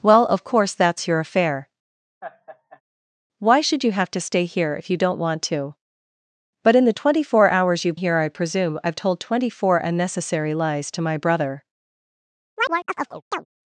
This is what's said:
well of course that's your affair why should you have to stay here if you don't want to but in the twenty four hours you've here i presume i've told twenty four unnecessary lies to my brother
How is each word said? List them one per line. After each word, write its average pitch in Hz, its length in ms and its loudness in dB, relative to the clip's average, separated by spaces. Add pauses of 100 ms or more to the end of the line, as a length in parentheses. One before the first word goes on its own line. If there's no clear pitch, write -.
well 214 220 6
of 190 180 -2
course 208 300 0
that's 170 340 0
your 165 120 0
affair 156 500 -2 (1700)
why 240 220 4
should 302 240 -2
you 226 80 2
have 185 200 -2
to 185 80 -4
stay 175 260 -2
here 160 300 -2
if - 140 -14
you 180 80 0
don't 180 200 0
want 160 260 -2
to 147 320 -6 (880)
but 226 120 6
in 254 100 6
the 220 80 4
twenty 294 300 0
four 214 260 4
hours 180 340 0
you've 170 140 -2
here 170 240 0
i 156 100 0
presume 165 540 -4
i've 170 140 -4
told 180 260 -2
twenty 240 300 -2
four 185 260 0
unnecessary 170 760 -2
lies 156 380 -4
to - 80 -8
my 160 160 -2
brother 143 480 -2 (2000)